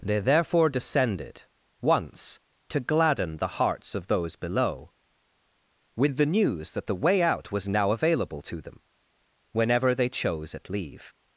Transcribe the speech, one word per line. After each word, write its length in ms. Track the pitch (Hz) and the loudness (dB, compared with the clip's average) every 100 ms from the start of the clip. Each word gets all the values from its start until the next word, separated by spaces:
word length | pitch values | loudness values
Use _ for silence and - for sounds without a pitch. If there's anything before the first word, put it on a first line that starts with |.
They 180 | 104 104 | 0 0
therefore 500 | 107 156 165 170 160 | 2 2 4 2 2
descended, 720 | 127 - 147 127 92 64 - - _ _ _ | 0 0 0 2 0 -6 -14 -20 _ _ _
once, 580 | 127 151 80 - - - _ _ _ | 0 2 0 -4 -4 -4 _ _ _
to 100 | 143 | -4
gladden 580 | 123 156 160 131 85 78 | 0 2 2 2 -2 -2
the 100 | 92 | -4
hearts 460 | - 120 - - | 0 0 0 -4
of 140 | 101 87 | -6 0
those 280 | 101 82 - | 0 0 -4
below; 560 | 85 104 113 67 76 _ _ _ _ _ _ _ _ _ _ - | -4 0 -2 -4 -14 _ _ _ _ _ _ _ _ _ _ -2
with 200 | 147 131 | 0 2
the 100 | 147 | 2
news 460 | 196 180 85 78 | 4 2 0 -4
that 140 | - - | -6 -4
the 100 | 92 | 0
way 260 | 143 196 | 2 2
out 300 | 170 92 - | 2 -2 -2
was 160 | 101 95 | -4 0
now 240 | 104 101 | 2 2
available 500 | 110 160 156 90 76 | 2 2 2 -2 -6
to 200 | - 82 | -8 -10
them, 200 | - - _ _ _ _ _ _ _ | -10 -18 _ _ _ _ _ _ _
whenever 420 | 113 113 120 127 | -2 2 2 2
they 140 | 123 123 | 2 0
chose 460 | - 104 80 78 | 0 -2 -2 -6
at 160 | 76 - | -10 -6
leave. 440 | 101 78 65 - _ _ | -6 -6 -12 -20 _ _